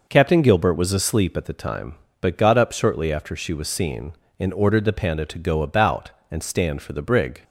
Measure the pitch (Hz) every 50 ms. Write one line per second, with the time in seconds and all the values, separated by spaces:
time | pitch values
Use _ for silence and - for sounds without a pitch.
0 | _ _ - 143 135 - 180 170 151 123 101 85 - 92 82 78 90 92 98 95
1 | - - - 113 95 82 - 80 - - 76 - - - 53 50 50 60 78 -
2 | _ _ _ _ - 92 87 - 107 107 117 123 117 - - - - 113 - -
3 | 80 78 76 76 - - 80 - - - 85 73 76 - - - 95 76 65 53
4 | 60 76 - _ _ _ _ _ 95 95 80 92 104 101 107 110 101 110 95 -
5 | - 87 80 78 78 - - 85 82 90 80 78 76 71 - 107 110 92 64 -
6 | - - _ _ _ _ - 78 - - - 104 90 80 71 69 - - 71 73
7 | 73 107 120 117 76 62 62 - _ _